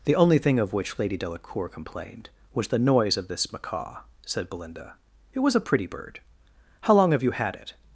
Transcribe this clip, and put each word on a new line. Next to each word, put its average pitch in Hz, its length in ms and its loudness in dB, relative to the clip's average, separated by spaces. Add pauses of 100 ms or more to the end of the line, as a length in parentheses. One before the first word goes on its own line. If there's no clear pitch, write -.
"The 151 100 4
only 170 240 6
thing 135 200 2
of 101 140 0
which 98 240 -2
Lady 101 200 -2
Delacour 87 520 -8
complained - 600 -14 (240)
was 117 160 -2
the 120 100 0
noise 120 380 4
of 92 100 -8
this - 240 -6
macaw," - 500 -10 (240)
said 98 240 -8
Belinda; 82 460 -14 (380)
"it 262 60 -4
was 262 160 2
a 233 60 4
pretty 107 260 0
bird - 320 -14 (640)
how 214 100 6
long 190 160 6
have 131 120 2
you 123 80 2
had 104 240 -4
it?" - 180 -18 (220)